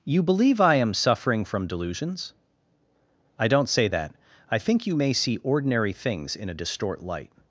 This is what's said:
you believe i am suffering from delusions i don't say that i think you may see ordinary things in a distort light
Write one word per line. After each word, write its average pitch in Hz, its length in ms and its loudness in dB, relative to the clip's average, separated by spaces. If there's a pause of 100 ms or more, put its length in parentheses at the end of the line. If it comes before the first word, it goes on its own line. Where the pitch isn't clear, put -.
you 156 160 2
believe 208 400 2
i 165 140 6
am 117 180 2
suffering 113 520 2
from 95 220 -4
delusions 87 680 -6 (1040)
i 113 80 2
don't 135 220 4
say 113 180 2
that 82 260 -2 (360)
i 113 80 0
think 226 280 0
you 185 100 -2
may 139 180 2
see 117 240 0
ordinary 127 560 0
things 85 420 -6
in 98 140 -8
a 87 40 -6
distort 85 480 -6
light 85 300 -8 (200)